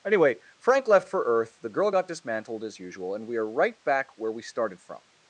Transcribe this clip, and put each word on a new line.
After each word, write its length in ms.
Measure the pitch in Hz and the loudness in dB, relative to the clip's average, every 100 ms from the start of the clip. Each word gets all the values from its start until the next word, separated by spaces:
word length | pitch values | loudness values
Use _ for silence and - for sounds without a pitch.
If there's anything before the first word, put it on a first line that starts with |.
Anyway, 320 | 196 208 147 113 - _ | 2 4 4 2 -10 _
Frank 300 | - 269 262 | 2 2 6
left 200 | 196 - | 4 4
for 160 | 190 | -2
Earth, 340 | 123 117 113 _ | 2 2 0 _
the 80 | 117 | -6
girl 220 | 110 208 | -2 0
got 200 | 190 180 | 0 -2
dismantled 580 | 165 131 110 107 110 | -10 -6 -6 -6 -8
as 140 | 110 98 | -8 -10
usual 360 | 90 92 92 | -14 -10 -8
and 120 | 104 113 | -8 -4
we 100 | 117 | -4
are 140 | 107 | -2
right 320 | 120 214 233 | 0 0 -2
back 260 | 151 135 135 - | -2 -2 -4 -6
where 160 | 110 | -6
we 100 | 113 | -6
started 380 | - - 110 90 | -10 -4 -4 -6
from. 200 | - 67 _ _ | -16 -18 _ _